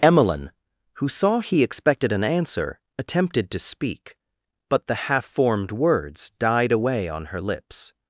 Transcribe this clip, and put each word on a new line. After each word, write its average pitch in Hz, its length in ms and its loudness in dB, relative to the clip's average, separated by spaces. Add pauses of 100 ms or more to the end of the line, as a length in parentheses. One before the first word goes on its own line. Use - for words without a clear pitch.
Emmeline, 107 480 4 (440)
who - 140 -4
saw 214 340 0
he 175 200 0
expected 123 500 2
an 101 120 0
answer, 127 560 -2 (180)
attempted 175 540 -2
to 92 80 -4
speak; - 560 -8 (540)
but - 180 0
the - 240 -4
half 135 140 0
formed 107 480 0
words 107 680 -2
died 117 320 2
away 113 380 0
on 80 160 -8
her 87 160 -8
lips. - 560 -8 (160)